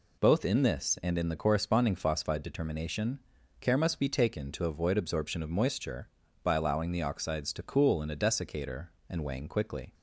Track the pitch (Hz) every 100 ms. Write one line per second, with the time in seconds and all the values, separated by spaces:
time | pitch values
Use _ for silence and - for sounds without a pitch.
0 | _ _ 113 160 85 113 131 73 - -
1 | 87 87 85 82 110 104 - 113 120 92
2 | - 78 - 78 78 - 78 78 82 -
3 | 110 139 _ _ _ - - 131 165 -
4 | 135 - 120 - 69 - 85 76 87 98
5 | 87 80 76 85 78 87 127 - - 64
6 | - _ _ _ 90 80 78 78 85 87
7 | 73 - - 78 71 - - 135 143 85
8 | 76 76 107 - - 78 67 65 85 _
9 | _ 87 73 65 78 - 107 71 64 _